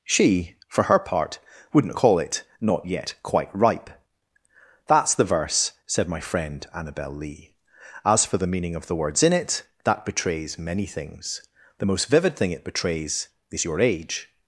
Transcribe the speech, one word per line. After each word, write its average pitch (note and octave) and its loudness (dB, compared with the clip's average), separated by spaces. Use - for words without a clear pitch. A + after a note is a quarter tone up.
She, F#2+ 2
for - -2
her G3 6
part, D#2+ -4
wouldn't - 4
call G2+ 4
it - -4
not G2+ 0
yet F2+ -6
quite - 0
ripe. G2 2
"That's D3 4
the B2+ 2
verse," E2+ 0
said F2+ -2
my D#2+ -4
friend D2+ -4
Annabel D2+ -8
Lee. D2 -12
"As G#2+ 4
for - -2
the F#2 0
meaning F2 -2
of D#2 -8
the F2 -2
words D2+ 0
in E3 6
it, - -2
that - 0
betrays D#2+ -4
many F2 -4
things. D#2+ -10
The - -4
most G2 0
vivid E3 2
thing F#2 -2
it E2+ -8
betrays D#2+ -4
is - -6
your E2 -4
age. E2+ -2